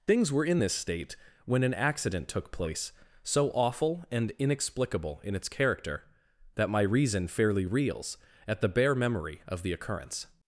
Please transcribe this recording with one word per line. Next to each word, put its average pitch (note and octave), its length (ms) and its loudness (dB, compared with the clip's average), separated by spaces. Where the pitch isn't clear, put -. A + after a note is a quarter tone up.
Things G#3+ 240 4
were D3 140 2
in E3+ 160 4
this G2 160 2
state - 420 -6
when B2+ 180 2
an B2+ 120 2
accident F#2+ 540 -2
took - 220 -6
place - 420 -6
so C#3+ 280 2
awful D#3 600 0
and A#2 280 0
inexplicable B2 840 -2
in G2+ 120 -4
its - 140 -4
character G#2 560 -2
that G#2+ 140 2
my G#2 120 2
reason G#2 460 2
fairly G2+ 380 2
reels A2 540 -2
at G#2 140 -4
the G#2+ 80 2
bare C3 260 4
memory G2+ 540 -2
of F2+ 140 -6
the F2+ 100 -2
occurrence. E2 560 -8